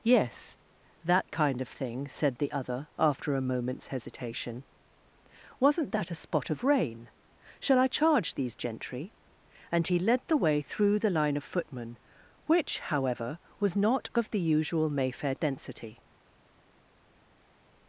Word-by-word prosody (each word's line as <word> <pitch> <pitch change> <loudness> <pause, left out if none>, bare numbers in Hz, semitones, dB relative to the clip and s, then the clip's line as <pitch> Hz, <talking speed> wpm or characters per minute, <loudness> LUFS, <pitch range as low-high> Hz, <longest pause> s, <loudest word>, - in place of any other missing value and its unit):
"Yes 230 - +2 0.5
that 175 +2 +3
kind 140 -5 +1
of 130 - -4
thing," 130 +2 -5
said 140 -2 0
the 145 - -1
other, 130 0 -4
after 150 -1 +2
a 135 - 0
moment's 130 -1 -2
hesitation. 120 -1 -6 0.9
"Wasn't 290 +2 +4
that 210 -5 -1
a 165 - -3
spot 155 -2 -1
of 155 - -3
rain? 130 - +1 0.5
Shall 265 -2 +4
I 260 - +6
charge 295 - +3
these 125 -4 -2
gentry?" 125 - -6 0.6
And 170 -1 +3
he 180 +1 +3
led 225 +8 +3
the 320 - +3
way 155 - +3
through 205 +7 +2
the 215 - +2
line 150 -5 +2
of 145 - -4
footmen, 120 -9 -6 0.5
which, 325 0 +3
however, 135 -1 -2 0.2
was 205 -2 +1
not 220 +6 +2
of 235 -2 +1
the 210 - 0
usual 155 -1 +2
Mayfair 135 -1 -1
density. 130 -6 -4
150 Hz, 140 wpm, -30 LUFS, 130-205 Hz, 0.9 s, I